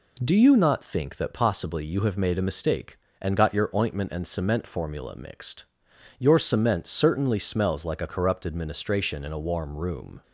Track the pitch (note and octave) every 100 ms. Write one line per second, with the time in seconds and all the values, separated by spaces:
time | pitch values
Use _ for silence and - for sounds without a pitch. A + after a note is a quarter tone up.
0 | _ - B2 G3+ C4 C4 D#3+ B2+ - F2
1 | C2+ - D2+ - A#2 G2 E2 D#2+ D2+ F#2+
2 | G#2 F#2 F#2 F2 F#2+ - D3+ E2 - -
3 | _ _ G2 G2 A2 G#2 G#2 G2+ A2+ G2+
4 | G2 F2 F2 - F#2 A#2 - F2+ D#2+ D2+
5 | B1+ G1+ - - - - - _ _ _
6 | - _ B2+ D#3+ - A2 A2+ F2+ - -
7 | D#3+ C3+ C#3 G#2+ - A2 G2+ D2+ E2 D#2+
8 | E2 - F2+ F2+ F2 D#2+ D#2+ D#2 - G2+
9 | - D2 C#2+ D#2 D#2+ E2+ D2+ D2 F2+ C#2+
10 | G1+ G1+ _